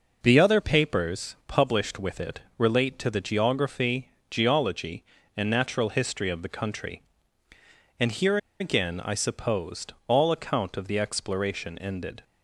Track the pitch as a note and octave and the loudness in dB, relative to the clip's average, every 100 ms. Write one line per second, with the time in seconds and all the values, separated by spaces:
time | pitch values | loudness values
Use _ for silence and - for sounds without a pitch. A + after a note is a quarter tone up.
0 | _ _ A#2+ C3 G3 A2 - D#3 D#3 G2+ | _ _ 6 8 8 4 4 2 4 0
1 | E2+ F#2+ - - - - C3 A2 - - | -2 -4 -10 -14 -2 0 2 2 0 -4
2 | F#2+ - F2+ - - - A2+ A#2+ C3 - | -6 -4 -8 -8 -18 0 2 2 0 -2
3 | B2 G#2 - G#2 A2+ C3+ C#3 - B2 B2 | -2 -2 -2 2 2 2 -4 -2 -2 -2
4 | - _ _ - A2+ D3+ A2+ F2+ E2 G2 | -8 _ _ 0 2 4 0 -4 -8 -10
5 | _ _ _ - G#2 A#2 C3 - A2 - | _ _ _ -4 0 0 0 -2 0 0
6 | B2 - F#2+ E2 F2+ - G#2+ - - E2+ | -2 -4 -4 -4 -8 -6 -6 -6 -10 -12
7 | _ _ _ _ _ - - - _ _ | _ _ _ _ _ -20 -20 -20 _ _
8 | A#2+ G#2+ G3 G3+ _ _ F#3+ A2 F2 F#2 | -2 0 0 0 _ _ 0 2 2 -4
9 | - G#2 - - - G#2 E2+ - - - | -4 -2 -4 -4 -2 -2 -4 -12 -14 -16
10 | - B2+ E3 D#3+ - C3 G2 - F#2+ G#2 | 2 2 4 0 -2 -2 -2 -6 -2 -2
11 | G#2 - - F#2+ G2+ F#2+ - E2 G2 F#2+ | -2 -4 -4 -2 -2 -4 -10 -8 -6 -6
12 | F2 A2 _ _ | -8 -12 _ _